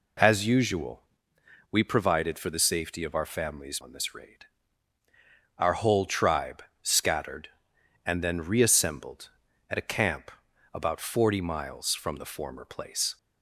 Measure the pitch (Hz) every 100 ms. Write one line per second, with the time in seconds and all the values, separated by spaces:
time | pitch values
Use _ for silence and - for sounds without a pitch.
0 | _ - 107 107 107 127 110 90 64 60
1 | _ _ _ _ _ - _ 104 107 123
2 | 95 82 82 78 92 82 - 85 80 -
3 | 80 78 76 - 78 73 69 71 64 65
4 | - 58 - _ - _ _ _ _ _
5 | _ _ _ _ _ - 87 85 113 101
6 | 95 - 98 76 67 - - _ - -
7 | 95 78 - 71 - _ _ _ _ _
8 | - 87 87 87 80 113 117 - 80 71
9 | 64 - - _ _ _ _ 104 - -
10 | 101 73 - - _ _ _ - 82 80
11 | - 117 110 101 87 78 69 64 - -
12 | - 71 73 - 71 65 - - - -
13 | - - _ _